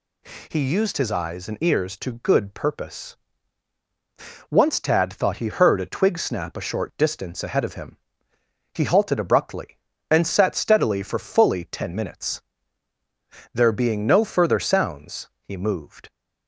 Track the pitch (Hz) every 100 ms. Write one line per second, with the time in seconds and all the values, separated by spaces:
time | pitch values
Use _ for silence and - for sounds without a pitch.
0 | _ _ - - - 156 135 180 220 -
1 | 113 95 82 90 98 101 175 120 92 -
2 | 131 117 - 156 98 - 147 - 80 -
3 | - - _ _ _ _ _ _ _ _
4 | _ _ - - - 160 302 - - 107
5 | 95 - 110 87 113 - 180 98 90 -
6 | 196 165 - 107 85 95 - 101 90 -
7 | 151 - 90 87 92 135 117 - 73 82
8 | _ _ _ _ _ _ _ - 117 180
9 | 208 113 92 127 - 87 - _ _ _
10 | _ 160 170 - 190 - - 214 127 98
11 | 98 113 - - 202 92 85 - 98 92
12 | 98 - - - _ _ _ _ _ _
13 | _ _ _ - - 113 120 110 120 104
14 | 107 180 220 - 170 107 - 196 110 73
15 | - - - _ - 95 104 90 71 -
16 | - _ _ _